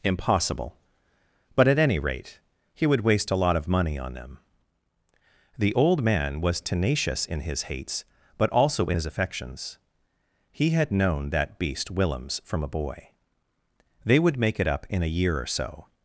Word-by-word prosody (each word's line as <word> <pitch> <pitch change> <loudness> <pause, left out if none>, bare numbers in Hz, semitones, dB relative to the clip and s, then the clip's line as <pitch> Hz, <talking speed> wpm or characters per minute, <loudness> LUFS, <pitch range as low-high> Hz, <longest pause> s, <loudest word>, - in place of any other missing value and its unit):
Impossible. 95 -1 0 0.8
But 130 0 +7
at 140 +1 +6
any 155 - +4
rate 65 -3 -6 0.3
he 160 - +1
would 140 -5 +3
waste 110 -1 +3
a 95 - +1
lot 90 -2 +3
of 80 -2 -3
money 85 -5 0
on 65 -1 -8
them. 65 +1 -15 1.2
The 100 0 +1
old 155 +5 +4
man 80 - 0
was 85 0 0
tenacious 115 +13 0
in 80 -3 -6
his - - -3
hates, 65 - -5 0.3
but - - +2
also - - +3
in 90 - 0
his 80 -1 -2
affections. 65 -4 -6 0.7
He 155 +3 +1
had 155 -8 +1
known 90 -8 0
that - - -2
beast - - -3
Willems 70 -9 -2
from 80 - -4
a 70 - -5
boy. 75 -3 -7 1.0
They 125 +6 +6
would 170 -2 +3
make 110 -3 0
it 95 - +2
up 70 -2 -2
in 95 -4 -1
a 80 -1 -2
year 85 -4 0
or - - -8
so. - - -4
90 Hz, 170 wpm, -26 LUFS, 75-110 Hz, 1.2 s, But